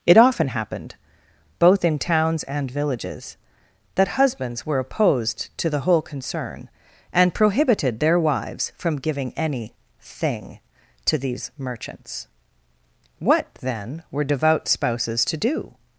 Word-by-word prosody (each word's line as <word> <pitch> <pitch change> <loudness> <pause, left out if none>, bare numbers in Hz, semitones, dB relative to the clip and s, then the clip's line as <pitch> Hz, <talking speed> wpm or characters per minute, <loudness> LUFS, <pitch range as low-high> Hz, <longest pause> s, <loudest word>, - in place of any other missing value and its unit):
It 175 - +8
often 240 - +7
happened, 110 -4 -6 0.6
both 180 +1 +6
in 155 -3 +2
towns 160 -1 +1
and 140 -2 -4
villages, 145 -3 -4 0.6
that 190 0 +4
husbands 140 - 0
were 150 -4 0
opposed 130 - +1
to 165 - 0
the 145 -2 -1
whole 175 +1 +4
concern, 140 -4 -7 0.4
and 180 -1 +5
prohibited 210 - +2
their 165 +3 +4
wives 155 -4 -1
from 165 -4 -1
giving 140 -2 -3
any 135 -9 -3 0.3
thing - - -5 0.5
to - - +4
these 130 -3 -5
merchants. 125 -4 -8 0.9
What, - - +3
then, 130 +4 -5
were 145 +1 -1
devout 150 +2 +2
spouses 115 -1 +1
to 160 - -1
do? 235 - -2
150 Hz, 130 wpm, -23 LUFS, 130-170 Hz, 0.9 s, It